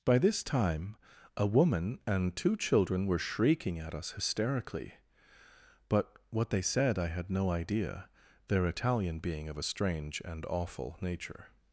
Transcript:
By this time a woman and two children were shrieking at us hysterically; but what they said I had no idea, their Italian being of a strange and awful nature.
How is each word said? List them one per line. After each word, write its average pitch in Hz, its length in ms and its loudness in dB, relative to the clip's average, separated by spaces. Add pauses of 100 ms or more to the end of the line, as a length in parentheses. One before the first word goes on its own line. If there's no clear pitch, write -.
By 123 140 6
this 185 240 4
time 95 560 0 (400)
a 104 80 4
woman 107 600 4
and 92 280 2
two 214 220 0
children 95 480 2
were 90 140 2
shrieking 107 580 0
at 80 160 -8
us 78 180 -8
hysterically; 110 800 -4 (960)
but - 280 0 (140)
what 113 180 -2
they 98 120 2
said 123 360 0
I 87 100 0
had 87 220 -4
no 95 220 2
idea, 90 580 -2 (380)
their 95 180 2
Italian 90 540 0
being 78 280 -4
of 76 100 -6
a 73 60 -6
strange 78 640 -4
and 80 220 -8
awful 80 560 -4
nature. - 460 -6 (260)